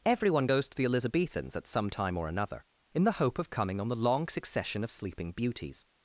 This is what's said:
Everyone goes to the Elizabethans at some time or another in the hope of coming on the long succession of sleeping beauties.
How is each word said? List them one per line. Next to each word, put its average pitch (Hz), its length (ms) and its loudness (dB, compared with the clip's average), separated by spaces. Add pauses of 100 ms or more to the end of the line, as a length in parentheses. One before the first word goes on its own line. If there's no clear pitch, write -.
Everyone 190 440 4
goes 135 240 2
to - 80 -8
the 131 80 2
Elizabethans 123 720 0
at - 100 -6
some 104 220 0
time 92 280 -2
or 82 120 -2
another 98 340 -4 (300)
in 165 100 2
the 220 160 2
hope 131 220 2
of 170 100 -6
coming 98 300 -2
on 107 80 -2
the 120 80 -2
long 123 320 2
succession - 560 -4
of 117 80 -4
sleeping 87 420 -6
beauties. 117 540 -6 (180)